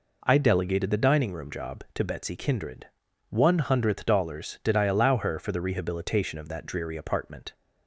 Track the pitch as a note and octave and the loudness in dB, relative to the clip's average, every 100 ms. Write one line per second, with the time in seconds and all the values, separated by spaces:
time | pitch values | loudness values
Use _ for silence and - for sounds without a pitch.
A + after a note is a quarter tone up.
0 | _ _ - C#3+ C3 F#2 F#2 F#2+ F#2+ G#2+ | _ _ 2 4 6 4 4 0 2 2
1 | C3 D3 A2+ F2 C#2+ D2 B1+ - - - | 4 2 0 -4 -8 -8 -8 -10 -10 -4
2 | F#2+ F2+ - F2+ - A#2+ D#2 B1 - _ | -4 -4 -8 -4 -2 -2 -4 -10 -18 _
3 | _ _ _ A2 D3+ F3 C3 C3 A2 G2 | _ _ _ 4 4 4 2 2 2 0
4 | - G2+ E2 D2+ - - - G#2+ G2+ G2 | 2 2 2 -6 -10 -6 0 2 2 2
5 | B2 B2 G2 D#2+ - F2+ F#2 F#2 E2+ E2+ | 2 2 0 -2 -4 -2 -2 -2 -4 -4
6 | - G#2+ F#2 D#2 D#2 D#2+ - F2+ E2 D#2+ | 0 0 -2 -8 -8 -8 -6 -6 -4 -6
7 | - F#2+ - C#2+ - _ _ _ | -2 -4 -4 -14 -14 _ _ _